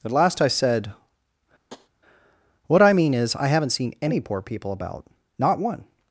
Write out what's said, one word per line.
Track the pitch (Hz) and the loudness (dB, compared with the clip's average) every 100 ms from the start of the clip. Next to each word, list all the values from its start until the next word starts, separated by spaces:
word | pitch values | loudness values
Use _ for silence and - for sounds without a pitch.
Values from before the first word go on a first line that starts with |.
At | 110 | -2
last | 135 175 - | 2 2 2
I | 143 | 0
said: | - 131 117 104 - _ _ _ _ _ _ _ - _ _ _ _ _ _ _ _ _ | 2 0 0 -4 -16 _ _ _ _ _ _ _ -20 _ _ _ _ _ _ _ _ _
"What | 170 | 6
I | 202 | 6
mean | 190 160 | 6 2
is, | 123 117 | 2 0
I | - 139 | -2 0
haven't | 156 143 | 0 0
seen | - 123 - | -4 -6 -4
any | 151 170 | -4 -4
poor | - 101 | -4 -8
people | - 110 98 | -6 -10 -8
about | 95 90 - - _ _ - | -8 -8 -10 -16 _ _ -2
not | 139 156 | 0 0
one." | 226 - - _ _ | -4 -8 -14 _ _